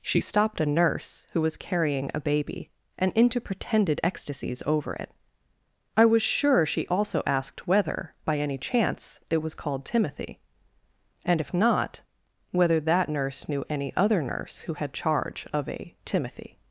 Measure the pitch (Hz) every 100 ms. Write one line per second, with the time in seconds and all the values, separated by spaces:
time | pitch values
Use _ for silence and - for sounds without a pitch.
0 | - 175 - 208 220 - 147 147 170 -
1 | - - - - 156 - - 180 156 139
2 | 139 147 147 147 147 - - _ _ -
3 | 185 - 240 233 - 190 - 214 175 147
4 | 180 - - 139 - 127 - 156 143 -
5 | - _ _ _ _ _ _ _ _ -
6 | 226 226 - - 285 233 156 - - 185
7 | 208 156 - 135 - - - 202 - -
8 | 165 _ - 151 147 135 - 247 175 -
9 | - - _ 160 156 - 151 135 - 233
10 | 165 - - - _ _ _ _ _ _
11 | _ _ - 170 143 175 226 156 110 -
12 | _ _ _ _ _ 180 175 160 151 180
13 | 175 151 135 - - 143 - 143 139 -
14 | 208 196 131 - - - - 156 143 -
15 | 160 147 - - - 151 143 - 170 _
16 | - 180 127 - - _ _